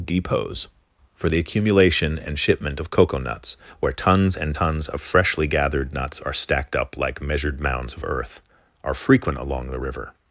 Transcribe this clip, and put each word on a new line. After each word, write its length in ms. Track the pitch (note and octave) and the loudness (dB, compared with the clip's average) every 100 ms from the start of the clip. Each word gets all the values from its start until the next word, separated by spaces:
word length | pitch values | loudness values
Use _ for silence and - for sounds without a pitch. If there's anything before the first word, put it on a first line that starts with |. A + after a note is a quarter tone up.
Depots 600 | - F2+ F2+ B1 G1+ - - _ _ _ _ _ | 0 -2 2 -2 -2 -6 -8 _ _ _ _ _
for 80 | E2+ | 0
the 80 | E2 | 0
accumulation 800 | E2 A2 G#2+ G2 F#2 - D#2 D#2 | 0 0 4 6 6 4 0 -4
and 220 | E2 D2 | -4 -2
shipment 400 | - F2 D2+ C#2 | 2 2 0 -6
of 100 | D#2 | -2
cocoa 300 | - F#2 C2+ | 2 4 2
nuts, 360 | B1+ A1 - - - - | -4 -6 -8 -10 -16 -4
where 140 | C#2+ | -4
tons 420 | C2+ F#2 F#2+ F#2+ | 0 2 4 4
and 200 | F#2 D#2 | 2 -2
tons 340 | D#2 E2 D#2 D2+ | 0 0 0 -2
of 140 | C#2+ | -4
freshly 480 | - F#2 F#2 - D2+ | 2 2 4 0 0
gathered 440 | D2+ C#2+ C2+ C2 | 2 0 0 -4
nuts 280 | C2 C#2 - | -6 -6 -6
are 120 | - | -4
stacked 440 | - - C#2 C#2 C2 | -4 0 -2 -2 -4
up 200 | A#1+ - | -4 -4
like 240 | C2+ C2 | -4 -4
measured 380 | C#2+ D2 D2+ C2 | -4 -2 -2 -2
mounds 360 | C#2+ B1+ A#1+ | -4 -4 -6
of 100 | - | -8
earth, 360 | - C2 - - _ _ _ _ | -6 -6 -6 -14 _ _ _ _
are 100 | - | -6
frequent 420 | C2+ - C3 - C2 | -2 6 6 6 -4
along 340 | C2 C2 B1 | -4 -4 -4
the 80 | B1+ | -6
river. 340 | C2 B1+ G1+ _ _ | -6 -8 -12 _ _